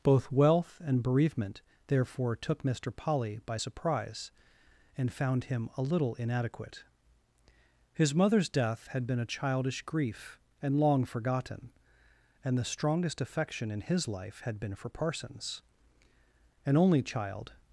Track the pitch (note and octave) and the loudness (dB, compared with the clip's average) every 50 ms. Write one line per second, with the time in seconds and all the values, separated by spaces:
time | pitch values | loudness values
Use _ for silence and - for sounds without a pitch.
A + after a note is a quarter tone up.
0 | _ C#3+ C3+ B2+ - - B2+ C3 C#3+ D3+ E3 F3 E3+ - - - E3+ C#3+ C3 B2+ | _ 6 4 4 4 2 4 6 6 8 6 4 2 -2 -12 -10 -2 0 0 2
1 | A2+ B2+ B2+ C3+ D#3 D#3 - - G#2 G2 - - _ _ _ _ _ - C#3+ C3 | 2 4 4 4 4 4 2 -2 -4 -4 -8 -16 _ _ _ _ _ 0 2 2
2 | B2+ - - - B2+ A#2+ A2+ - - - D#3 - - - B2 - - B2 - - | 2 0 -2 -4 -2 -2 -2 -4 -2 -4 -4 -2 0 -4 -4 -2 -6 -10 -10 -6
3 | - D#3+ D3+ C#3 A#2 G#2+ G#2 A2 _ - A2+ A2 - A#2+ - - - E3 D3+ A#2+ | -4 -2 -2 0 -2 -4 -6 -8 _ -6 -6 -6 -6 -8 -10 -4 -2 -2 -2 -2
4 | G#2 G#2+ G#2 - - - _ _ _ _ _ _ _ _ _ _ _ _ _ - | -4 -6 -10 -12 -14 -14 _ _ _ _ _ _ _ _ _ _ _ _ _ -4
5 | C3 A#2+ - - C#3+ C3 C3 B2+ - - C3 A#2 A2+ A#2 - - C3 C#3 F3 F3+ | -4 -4 -2 -2 0 0 0 0 0 -2 -4 -4 -4 -6 -6 -6 -2 0 0 0
6 | D3 A#2+ A2+ - A#2 A#2 A#2+ B2 A#2+ A2 - - A2 - - - - _ _ _ | 0 0 -2 -4 -4 -2 -2 -2 -2 -4 -6 -10 -14 -14 -14 -20 -20 _ _ _
7 | _ _ _ _ _ _ _ _ _ - _ _ _ _ _ _ _ _ _ - | _ _ _ _ _ _ _ _ _ -20 _ _ _ _ _ _ _ _ _ 2
8 | D#3+ C#3+ C#3+ E3+ F#3 G#3 A3+ G#3+ E3 - - C#3+ A#2+ A2 A2 - - - - C3 | 2 4 4 4 4 6 6 4 2 2 2 0 2 0 -2 -4 -8 -6 -4 -4
9 | B2+ A2+ B2+ A#2+ A#2 - - - - C3+ C3 C3 B2+ C3 B2 - - - D#3+ D#3+ | -2 0 -2 -2 -2 -4 -6 -4 -2 -2 0 0 0 -2 -4 -6 -8 -4 -2 0
10 | C#3+ A2+ G#2 - - - - _ _ _ _ _ - C#3 C#3 D3 D3+ D3 C#3+ C3+ | 0 -2 -4 -8 -16 -18 -20 _ _ _ _ _ -2 0 2 4 4 6 6 4
11 | A#2+ - - A#2+ A2 B2+ B2+ B2+ - - - - A#2+ A#2 _ _ _ _ _ _ | 2 0 -4 -4 -2 -2 -2 -2 -4 -8 -12 -12 -12 -18 _ _ _ _ _ _
12 | _ _ _ _ _ _ _ _ - C3+ B2+ B2+ A#2 - - - - D3+ D#3 F3 | _ _ _ _ _ _ _ _ -4 -2 0 0 0 -4 -4 -2 0 0 2 2
13 | F3 D#3 - - C3 - - D#3+ D#3 - - - A#2+ A2 G#2 G#2 - - F3 F3+ | 0 -2 -2 -4 -6 -4 -2 -4 -4 -4 -4 -6 -6 -4 -4 -6 -2 -2 -2 -2
14 | - A#2+ G#2 F#2 F#2+ G2+ - - - B2 A2 G2+ A2+ G2+ G2 - - A#2+ - - | 0 -2 -6 -6 -8 -10 -12 -8 -8 -6 -6 -4 -6 -6 -6 -8 -10 -12 -6 -4
15 | D#3 E3 - - - A2+ - A2 - - - - _ _ _ _ _ _ _ _ | -4 -4 -4 -6 -10 -12 -12 -12 -10 -10 -12 -12 _ _ _ _ _ _ _ _
16 | _ _ _ _ _ _ _ _ _ _ _ _ _ C#3+ C#3 D#3 F3+ F#3+ E3+ C#3 | _ _ _ _ _ _ _ _ _ _ _ _ _ 2 4 6 6 6 6 4
17 | B2 - - A#2+ G#2 G2 G2+ G2+ A#2 - - - _ _ | 2 0 -4 -6 -6 -6 -8 -10 -12 -14 -18 -20 _ _